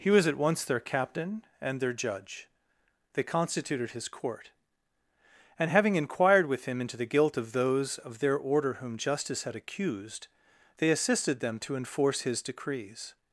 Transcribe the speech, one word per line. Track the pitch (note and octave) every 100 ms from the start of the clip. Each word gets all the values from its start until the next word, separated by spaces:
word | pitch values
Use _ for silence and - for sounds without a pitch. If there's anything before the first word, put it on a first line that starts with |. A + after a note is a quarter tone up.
He | F#3+
was | G3+
at | E3
once | C#3 D3+ D#3+
their | - B2
captain | - C#3 B2+ - E3+ A3 _ _
and | C3+ C3+
their | B2+
judge. | A#2+ A#2+ G2 G2 - - _ _ _ _ _ _
They | -
constituted | B2+ E3 E3+ - - C#3 A#2
his | A#2+ -
court; | - C3 G#2+ - _ _ _ _ _ _ _ _ - _ -
and | D#3+
having | F3+ G#3+
inquired | F3+ D3 - F#3 G3 D#3
with | C3
him | - B2+
into | A#2+ A2+
the |
guilt | A#2 C#3+ D3+ C3+
of | A2+
those | B2 B2+ C3+ C3+ -
of | B2+ A2+
their | C#3+
order | C#3 C3+ D3 C#3
whom | A#2 B2+ A2+
justice | C#3+ C#3+ - C3
had | C3
accused, | A2+ - - F#3+ G2+ G#2+ - - _ _ _ _ _
they | D#3+
assisted | D#3 - A#3+ - B2+
them | A#2+ A2+
to | -
enforce | C3+ B2+ - C#3 C3
his | C3 A#2
decrees. | - - - C3+ G2+ A2+ - _ _